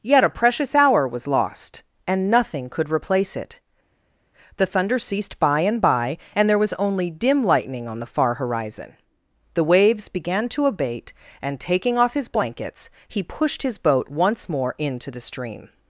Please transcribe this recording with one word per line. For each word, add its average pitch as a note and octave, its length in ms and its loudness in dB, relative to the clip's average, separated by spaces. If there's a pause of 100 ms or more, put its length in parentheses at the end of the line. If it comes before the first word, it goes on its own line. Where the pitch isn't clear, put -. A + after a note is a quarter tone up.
Yet C4 220 4
a E3 60 4
precious A#3 440 0
hour F#3 340 6
was B2 200 -6
lost, A#2+ 560 0 (240)
and F#3+ 240 0
nothing G#3+ 380 0
could D3+ 200 -4
replace F#3+ 460 0
it. - 240 -10 (960)
The F#3+ 120 2
thunder G3+ 320 0
ceased - 400 -4
by D3+ 220 2
and G#3+ 200 0
by C3 360 0 (180)
and G#3+ 140 2
there G#3 100 2
was G#3 140 0
only F#3+ 360 -2
dim B3 360 0
lightning B2+ 420 0
on A2+ 140 -8
the A#2+ 40 -6
far B2+ 280 0
horizon. A#2 600 -6 (580)
The E3 100 2
waves G3+ 460 4
began G3 400 -4
to D4 160 0
abate, C#3 480 -4 (280)
and, C#3 180 -6
taking F#3 380 0
off A#3+ 160 2
his C4+ 160 -2
blankets, A#2 600 -4 (180)
he G3 160 -4
pushed - 400 -2
his B3 140 -2
boat C#3 320 2
once F3+ 380 -2
more C3 300 -2
into C#3 340 -4
the B2 100 -10
stream. G#2+ 500 -10 (180)